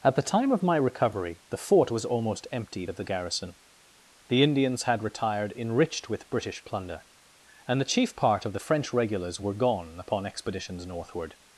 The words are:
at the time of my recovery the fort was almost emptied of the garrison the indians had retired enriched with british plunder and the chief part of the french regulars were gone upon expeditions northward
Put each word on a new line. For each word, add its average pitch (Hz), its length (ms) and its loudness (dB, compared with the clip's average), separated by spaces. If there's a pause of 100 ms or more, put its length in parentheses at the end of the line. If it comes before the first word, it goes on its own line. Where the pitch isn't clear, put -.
at 139 120 6
the 139 80 2
time 262 280 2
of 208 120 2
my 175 140 4
recovery 101 720 0
the - 100 -6
fort 165 300 6
was 113 140 -2
almost 110 460 -2
emptied 98 380 -6
of 90 80 -8
the 104 80 -8
garrison 90 540 -6 (720)
the 127 140 6
indians 135 420 2
had 113 180 2
retired 104 520 -2
enriched 120 540 0
with - 220 -6
british 110 340 -6
plunder 92 400 -8 (640)
and 127 100 2
the 139 120 0
chief - 260 2
part 110 300 2
of 101 80 -4
the 101 100 -6
french 151 300 0
regulars 104 480 0
were 101 120 -2
gone 92 460 0
upon 98 260 -4
expeditions 92 600 -8
northward 85 500 -8 (220)